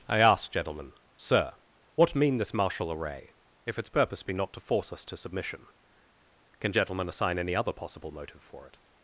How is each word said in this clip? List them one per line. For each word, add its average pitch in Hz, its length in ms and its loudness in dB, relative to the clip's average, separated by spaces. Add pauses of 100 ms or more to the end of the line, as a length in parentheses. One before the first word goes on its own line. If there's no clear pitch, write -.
I 107 120 2
ask, 110 320 6
gentlemen, 76 420 -6 (240)
sir, 92 360 2 (420)
what 165 200 4
mean 139 220 4
this 110 160 -2
martial 92 380 0
array, 76 400 -6 (340)
if 117 120 -6
its 113 120 -8
purpose - 340 0
be 98 100 -6
not 95 200 -2
to - 60 -12
force - 320 -2
us - 140 -10
to - 120 -10
submission? 87 500 -8 (920)
Can 104 120 -2
gentlemen 92 380 0
assign 90 300 0
any 87 160 0
other 104 180 0
possible - 380 -10
motive 73 300 -14
for 67 260 -18
it? - 120 -20 (260)